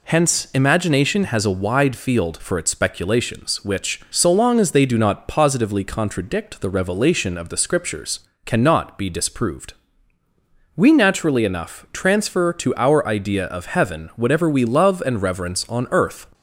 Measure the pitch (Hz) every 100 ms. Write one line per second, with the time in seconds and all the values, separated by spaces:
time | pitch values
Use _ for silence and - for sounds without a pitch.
0 | - 165 170 - - 135 139 170 175 139
1 | 143 208 190 113 104 92 101 131 143 117
2 | - 120 85 80 - 90 - - 92 -
3 | 92 120 - - - - 101 95 - -
4 | - - 175 185 240 240 190 143 135 113
5 | 107 98 - - 147 135 107 101 95 -
6 | 107 - 92 196 214 - 98 95 90 90
7 | 147 180 98 85 85 - - 175 175 76
8 | - - _ _ - 113 135 147 - -
9 | 95 85 - - 110 65 - - _ _
10 | _ _ _ _ _ _ _ - 233 320
11 | 190 190 165 127 107 90 82 - - -
12 | 185 208 - 180 175 170 127 - 127 151
13 | - 107 101 98 92 87 - - 120 80
14 | 80 - 117 185 170 139 117 135 196 185
15 | 135 117 95 92 87 92 - 117 120 180
16 | 90 - - _